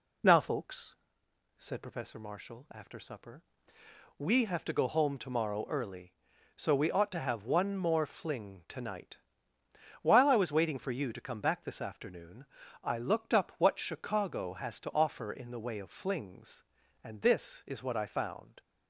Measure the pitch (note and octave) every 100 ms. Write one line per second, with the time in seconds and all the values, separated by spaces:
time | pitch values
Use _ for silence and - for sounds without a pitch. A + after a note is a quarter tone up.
0 | _ _ G3 E3+ - B2 - - - _
1 | _ _ _ _ _ _ - A#2+ B2+ B2
2 | A2+ A#2 G#2+ G#2 - A#2+ - A2 G2+ G#2+
3 | - G#2+ - C#3 _ _ _ - - -
4 | - _ D3 B3+ G#3+ F3 - D3+ B2+ D#3+
5 | D3 C#3 - B2 G#2+ G#2 - D3+ G#2+ F#2
6 | F2+ _ _ _ _ - - C#3 D#3 F#3
7 | G#3 F3 C3+ A#2 G#2+ D#3+ G3 G3 F3 D#3+
8 | D3+ - E3 C3 G#2 F#2+ - C3 A#2+ F#2
9 | - - _ _ _ _ _ - - -
10 | D3+ A3 C#4+ A#3+ E3+ D3 D#3+ C3+ C#3 B2
11 | C3+ - - A2 C#3 F3 - - G#2+ -
12 | G#2+ F2+ E2+ G#2 C#3+ - - - D#3+ A#2+
13 | B2 A3 _ G#3+ - - F3+ - - E3
14 | - G#3+ G3 A#2+ F2+ F#2 B2 - - D3+
15 | D#3 - G#2+ - A#2+ A#2+ A2+ G#2+ F#2+ -
16 | F#3 F#3 G2 F#2 - - _ _ _ _
17 | A#2+ G#2+ A#3 G#3+ - - - B2+ B2+ A2+
18 | G#2+ C#3+ G#2 - - - _ _